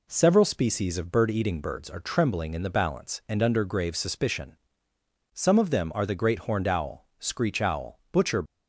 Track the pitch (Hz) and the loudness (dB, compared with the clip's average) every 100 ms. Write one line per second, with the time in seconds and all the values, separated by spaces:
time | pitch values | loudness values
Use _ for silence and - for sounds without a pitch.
0 | _ - 165 196 208 - 120 - 95 87 | _ 4 6 6 4 2 -2 0 -2 -4
1 | 85 117 113 110 104 82 78 64 - 90 | 0 2 2 0 -2 -2 -6 -8 -10 -12
2 | - - 151 90 80 82 92 101 87 67 | -4 0 2 0 -4 -4 -2 0 0 -4
3 | - - - 107 113 113 98 98 85 85 | -12 -14 -4 0 2 2 0 -2 -2 -4
4 | 90 - 127 - 67 - _ _ _ _ | -8 -4 -4 -4 -8 -18 _ _ _ _
5 | _ _ _ - - 208 196 127 82 104 | _ _ _ -2 4 4 4 0 0 -2
6 | 101 92 113 104 - 104 95 90 71 - | -2 0 0 0 -2 0 0 0 -2 -10
7 | _ _ - - 113 - 101 76 60 - | _ _ -8 -2 -2 0 0 -2 -6 -16
8 | _ 175 - 107 80 _ | _ 0 2 -2 -4 _